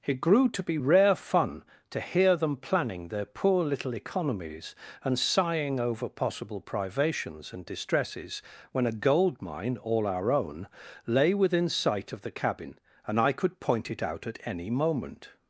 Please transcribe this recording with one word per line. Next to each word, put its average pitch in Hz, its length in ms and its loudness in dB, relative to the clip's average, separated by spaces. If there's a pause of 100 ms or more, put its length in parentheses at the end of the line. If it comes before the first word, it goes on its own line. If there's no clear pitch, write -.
It 131 160 -2
grew 240 280 6
to 190 140 -4
be 165 140 -2
rare 175 380 6
fun 107 500 0 (260)
to 120 100 -4
hear 185 360 4
them 151 200 0
planning 110 520 -2
their 104 180 -4
poor 190 380 2
little 139 300 -2
economies 95 800 -4 (300)
and 131 140 2
sighing 160 600 0
over 120 300 -2
possible 107 520 -4
privations 101 920 -4
and 92 140 -12
distresses 95 760 -4 (320)
when 127 140 2
a 117 60 0
gold 139 500 2
mine, 92 340 -4
all 110 300 0
our 95 260 0
own, 92 360 -2 (380)
lay 139 280 4
within 180 340 2
sight - 440 -2
of 107 100 -12
the - 80 -8
cabin - 480 -4 (280)
and 107 120 0
I 123 140 4
could - 280 -2
point 117 300 0
it - 120 -4
out 85 240 -4
at 113 200 -8
any 92 240 -6
moment. 139 600 -2 (180)